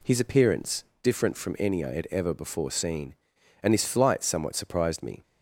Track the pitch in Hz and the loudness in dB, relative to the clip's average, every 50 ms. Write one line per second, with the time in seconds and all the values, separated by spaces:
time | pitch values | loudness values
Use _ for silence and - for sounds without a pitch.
0 | - - 127 120 123 - - 139 127 113 87 - - - - - - _ _ _ | 2 2 2 2 0 4 6 6 6 6 4 0 -2 -6 -8 -8 -8 _ _ _
1 | - 123 120 - - 98 - - - 98 87 - 101 104 98 87 73 65 64 80 | 0 0 2 2 0 0 0 -4 -6 -6 -4 -2 0 0 0 0 -2 -2 -4 -6
2 | 82 - - 95 87 87 78 - - - - 85 76 67 - - - 85 80 78 | -6 -2 -4 -2 0 -2 -2 -4 -8 -8 -6 -6 -4 -4 -4 -4 -2 -2 -4 -4
3 | 71 65 - _ _ _ _ _ _ _ _ _ - 107 110 104 - - - 123 | -6 -8 -12 _ _ _ _ _ _ _ _ _ 2 4 4 4 2 0 2 4
4 | 131 135 107 - - - - 82 78 - - - 82 _ - 87 82 82 80 - | 4 4 4 0 -2 -2 -2 -2 -4 -4 -6 -8 -8 _ -2 0 0 0 -2 -4
5 | - 58 - - _ _ _ _ | -8 -10 -10 -12 _ _ _ _